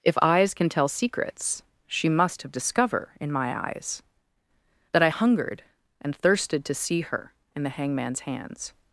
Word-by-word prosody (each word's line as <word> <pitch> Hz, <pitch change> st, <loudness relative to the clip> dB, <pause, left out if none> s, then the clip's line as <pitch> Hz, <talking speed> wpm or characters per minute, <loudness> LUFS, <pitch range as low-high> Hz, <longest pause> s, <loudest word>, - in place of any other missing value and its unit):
If 170 Hz, -, +4 dB
eyes 185 Hz, +4 st, +6 dB
can 170 Hz, -2 st, +1 dB
tell 140 Hz, -3 st, +2 dB
secrets, 240 Hz, +12 st, -2 dB, 0.2 s
she 160 Hz, -, +1 dB
must 170 Hz, +2 st, +2 dB
have 135 Hz, -, -13 dB
discover, 235 Hz, -, 0 dB
in 150 Hz, -1 st, -5 dB
my 130 Hz, -3 st, -1 dB
eyes, -, -, -5 dB, 0.9 s
that -, -, +7 dB
I 165 Hz, -, +8 dB
hungered 225 Hz, +8 st, +2 dB, 0.4 s
and 145 Hz, 0 st, -4 dB
thirsted 175 Hz, -5 st, +2 dB
to 145 Hz, -, -2 dB
see 170 Hz, +5 st, 0 dB
her 165 Hz, -, -6 dB, 0.2 s
in 145 Hz, -, -4 dB
the 140 Hz, -, -2 dB
hangman's 135 Hz, -2 st, -3 dB
hands. 130 Hz, -2 st, -8 dB
155 Hz, 160 wpm, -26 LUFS, 140-175 Hz, 0.9 s, I